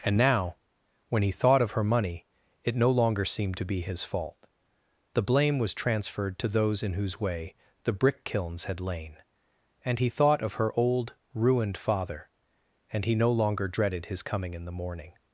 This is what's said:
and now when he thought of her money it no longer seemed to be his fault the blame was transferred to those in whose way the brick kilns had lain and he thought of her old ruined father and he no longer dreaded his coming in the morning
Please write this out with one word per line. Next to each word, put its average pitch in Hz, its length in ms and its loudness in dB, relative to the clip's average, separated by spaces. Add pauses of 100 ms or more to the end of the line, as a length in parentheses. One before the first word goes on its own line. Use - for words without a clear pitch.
and 104 160 2
now 110 380 2 (540)
when 107 140 2
he 98 80 2
thought 131 300 4
of 110 100 0
her 110 120 -2
money 104 420 0 (380)
it 120 120 -2
no 123 160 4
longer 113 340 2
seemed 95 320 -2
to 92 80 -4
be 92 160 -2
his 87 240 -4
fault 82 320 -6 (760)
the 117 80 2
blame 143 380 2
was 110 140 0
transferred 104 680 -2
to 113 80 -2
those 107 360 2
in 95 100 -2
whose 98 260 -4
way 85 340 -4 (300)
the 113 80 0
brick 131 320 0
kilns 85 400 -4
had 87 160 -4
lain 82 380 -6 (680)
and 123 160 -2
he 123 80 2
thought 147 340 2
of 110 120 -2
her 110 260 0
old 123 360 0 (180)
ruined 113 420 2
father 92 540 -4 (640)
and 104 100 -2
he 113 100 2
no 117 160 4
longer 107 380 2
dreaded 92 380 -2
his - 180 -4
coming 92 300 -4
in 85 100 -10
the 87 80 -8
morning 87 440 -8 (180)